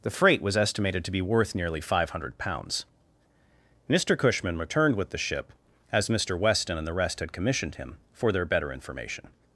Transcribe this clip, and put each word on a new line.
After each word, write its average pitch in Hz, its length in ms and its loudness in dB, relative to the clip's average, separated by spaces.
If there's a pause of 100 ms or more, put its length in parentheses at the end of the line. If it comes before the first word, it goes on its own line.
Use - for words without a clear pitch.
The 110 80 -2
freight 175 300 6
was 98 160 2
estimated 98 480 2
to 95 60 -6
be 95 100 0
worth 107 320 2
nearly 85 260 -2
five 85 300 2
hundred - 300 -8
pounds. - 460 -6 (1000)
Mister 175 280 2
Cushman 101 420 2
returned 139 380 2
with 98 160 -4
the 107 60 -6
ship, - 360 -6 (380)
as 104 180 0
Mister 101 260 0
Weston 98 420 2
and 78 100 -6
the 82 60 -6
rest 87 260 -2
had 80 120 -6
commissioned 90 440 -2
him, 65 240 -12 (120)
for 113 200 0
their 92 140 0
better 80 280 0
information. 64 560 -10 (260)